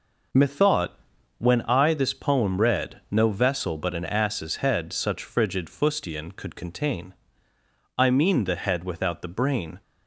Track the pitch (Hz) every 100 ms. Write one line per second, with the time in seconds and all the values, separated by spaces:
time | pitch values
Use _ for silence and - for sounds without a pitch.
0 | _ _ _ 131 139 - 196 113 87 -
1 | _ _ _ _ 117 120 - 127 151 156
2 | 131 - - 139 101 92 117 90 73 -
3 | _ 107 113 98 123 139 95 78 87 85
4 | 85 107 104 - 80 - 135 101 82 -
5 | 107 92 - - 107 92 82 - 151 -
6 | - 76 80 - 92 - 87 - 147 95
7 | 87 - _ _ _ _ _ _ _ -
8 | 131 127 175 170 92 87 - 87 90 85
9 | 92 85 85 92 139 131 80 95 _ _